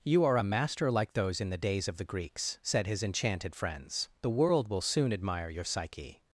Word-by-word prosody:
"You 165 +3 +5
are 130 -5 +6
a 120 - +4
master 125 +7 +1
like 110 -3 +1
those 95 +1 0
in 95 - -3
the 90 - -4
days 95 0 0
of 85 - -5
the - - -6
Greeks," 90 -4 -4
said 100 - +2
his 105 0 -2
enchanted 100 -2 -1
friends, 70 - -3
"the - - 0
world 150 0 +4
will 100 -3 -2
soon 130 - +2
admire 90 -4 -3
your 85 +2 -7
Psyche!" - - -5
100 Hz, 215 wpm, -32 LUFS, 90-125 Hz, -, are